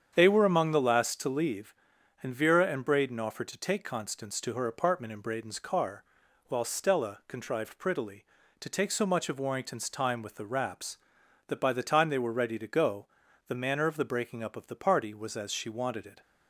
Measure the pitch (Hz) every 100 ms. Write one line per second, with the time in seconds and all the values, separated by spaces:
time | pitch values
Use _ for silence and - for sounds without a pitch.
0 | _ - 185 214 202 165 160 156 127 117
1 | 113 - 143 135 165 101 107 _ _ _
2 | _ _ 131 123 156 170 185 139 127 143
3 | 135 117 110 - 117 - - 196 - 120
4 | 104 - 104 - - 113 120 - 175 180
5 | 113 104 107 113 113 104 - 185 107 101
6 | _ _ _ _ _ 127 117 - 190 180
7 | 110 98 - 127 - 117 110 - 185 160
8 | 107 98 _ _ _ _ - - 202 -
9 | 202 175 - 135 135 131 127 117 - -
10 | 127 120 107 - 107 131 113 90 - -
11 | _ _ _ _ - 139 131 123 120 151
12 | 160 139 117 117 120 110 107 180 147 101
13 | - _ _ _ _ 123 131 139 160 151
14 | 120 120 117 120 107 113 - 107 - 175
15 | 107 107 107 117 104 - 117 110 123 110
16 | 98 - _ _